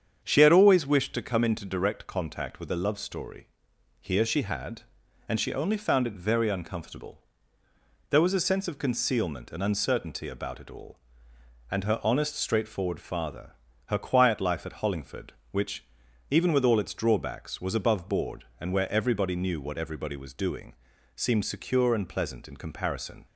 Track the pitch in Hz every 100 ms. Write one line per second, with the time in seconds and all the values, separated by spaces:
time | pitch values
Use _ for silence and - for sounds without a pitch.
0 | _ _ - - 151 175 202 185 139 143
1 | - - - 117 117 107 101 92 98 110
2 | - 95 82 - 67 - 80 87 98 101
3 | - 80 60 50 - _ _ _ _ _
4 | - 95 113 156 101 71 69 - - _
5 | _ _ - 110 127 120 175 208 - 135
6 | 120 98 90 117 113 95 85 90 - 76
7 | 57 - _ _ _ _ _ _ _ _
8 | _ 143 175 190 - 190 190 143 135 123
9 | - 127 90 67 57 82 101 101 - 123
10 | 82 71 76 65 65 65 - 60 53 -
11 | _ - - - - - - 98 98 110
12 | 107 131 147 - - 113 107 - 92 85
13 | - 87 78 57 52 - _ _ - 104
14 | - 131 123 107 92 87 90 - 107 87
15 | 69 57 55 - _ 95 104 - _ _
16 | - - _ 151 175 147 123 110 98 -
17 | 113 104 71 57 - - 92 107 117 104
18 | 90 98 65 55 - _ 90 95 95 107
19 | 117 101 92 90 95 82 69 80 78 76
20 | 76 69 67 - 95 65 50 - _ _
21 | _ - - 110 - 104 - 127 123 113
22 | 90 - 82 62 - 69 85 76 92 67
23 | - 53 52